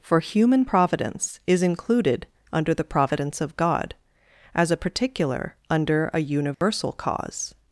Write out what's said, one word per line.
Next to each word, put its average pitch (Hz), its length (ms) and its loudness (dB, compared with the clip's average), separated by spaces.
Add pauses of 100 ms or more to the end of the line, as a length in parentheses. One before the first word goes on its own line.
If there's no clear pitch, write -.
For 165 180 2
human 247 460 4
providence - 800 0
is 180 160 4
included 180 640 0 (280)
under 160 200 0
the 160 100 -2
providence 143 580 -2
of 156 160 -6
God, - 380 -2 (580)
as 170 180 2
a 165 60 2
particular 202 800 -4 (140)
under 156 440 0
a - 60 0
universal 143 720 -2
cause. - 640 -6 (160)